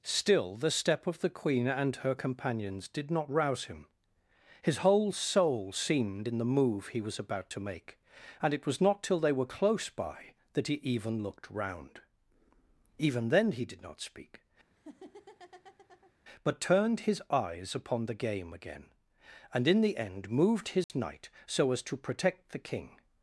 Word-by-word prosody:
Still 90 +2 +3
the 160 +9 0
step 160 +1 +2
of 175 -2 -3
the 185 - +1
queen 130 -7 0
and 135 -1 +1
her 130 0 0
companions 120 -8 -4
did 150 +1 -7
not 155 -4 -1
rouse 140 -4 +1
him: 75 -2 -15 0.7
his - - +1
whole 200 +2 +5
soul 130 - +2
seemed 110 - 0
in 120 -1 -2
the 115 - -1
move 120 -6 +2
he 115 - -3
was 105 -3 -6
about - - -6
to - - -7
make, 100 -4 -10 0.4
and 155 -1 +2
it 150 - -3
was 140 +1 -1
not 200 +1 +4
till 185 -3 +2
they 155 -2 +4
were 130 -2 +1
close 200 - +1
by - - -9 0.2
that - - -1
he 145 0 -1
even 115 -4 -2
looked 100 - -9
round. - - -7 1.0
Even 125 -7 +1
then 205 - +5
he - - -4
did - - -15
not - - -16
speak, - - -12 2.0
but - - 0
turned 205 +4 +4
his 210 -3 0
eyes 95 -9 -1
upon 120 -2 -3
the 120 0 -5
game 100 -6 -4
again, 85 - -15 0.6
and 125 +3 +1
in 190 +6 +7
the 215 -2 +2
end 100 -2 -7
moved 190 - +3
his 185 -4 -1
knight 125 -5 -5 0.2
so 130 - +2
as 125 - -1
to 140 - -6
protect 180 +8 -2
the - - -6
king. - - -9
135 Hz, 170 wpm, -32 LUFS, 115-175 Hz, 2.0 s, in